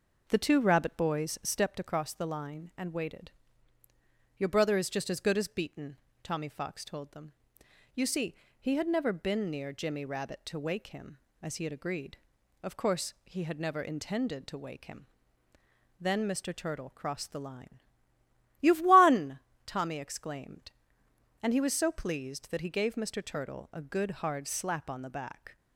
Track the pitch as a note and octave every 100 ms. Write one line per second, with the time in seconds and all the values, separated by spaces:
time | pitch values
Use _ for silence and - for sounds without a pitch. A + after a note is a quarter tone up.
0 | _ _ _ A3 - D4 G#3+ E3+ D#3+ -
1 | E3 D3+ D#3+ - - - G3 - F3 D#3+
2 | D#3 - D#3+ D3+ C#3+ D3+ E3+ - F3+ E3
3 | D#3+ - - _ _ _ _ _ _ _
4 | _ _ _ _ F#3+ G3+ G#3 G3 F3+ G3+
5 | - F3+ G#3 G3+ G3 - D#3+ - C#3+ C3+
6 | _ _ - E3 D3+ - D3 - - D3+
7 | C#3+ D3+ D3+ _ _ _ - - _ -
8 | C4 D#4 G3+ - _ _ B3+ C#4 E4 E4
9 | C#4+ F3 F#3+ G#3 G3 D3 C#3 C#3 D#3+ D3
10 | C#3 C3+ C3+ - - D#3+ D3+ G3+ - C#3
11 | - D3 _ _ D#3+ - D#3+ D3 F3 F3+
12 | C3+ - _ _ _ _ F#3 - A3 F3
13 | - - - F3+ E3 D3+ D#3+ D3+ - D3+
14 | - G#3 B3+ C#3 - C#3+ C#3 - - -
15 | C3+ _ _ _ _ _ _ _ _ _
16 | F3+ G3+ G#3+ F#3 - E3+ E3+ D3 C3 -
17 | D3+ C#3 - D3+ C#3 B2+ - - _ _
18 | _ _ _ _ _ _ D4 E4 F4 F#4
19 | F4 A#3 C#3 C3+ _ _ - G3+ E3 D#3
20 | C#3 - D#3 C#3 - - - _ _ _
21 | _ _ _ _ A#3 B3 C#4 - D#4+ -
22 | F#3+ D3+ C3 C#3 - E3 F3 G3 G#3 A3+
23 | A3 - - D3+ C3+ C3 B2+ E3 C#3 F#3
24 | G3+ - E3 C#3+ C#3 - F#3 D#3+ - C3
25 | C3 C#3+ B2 - - - _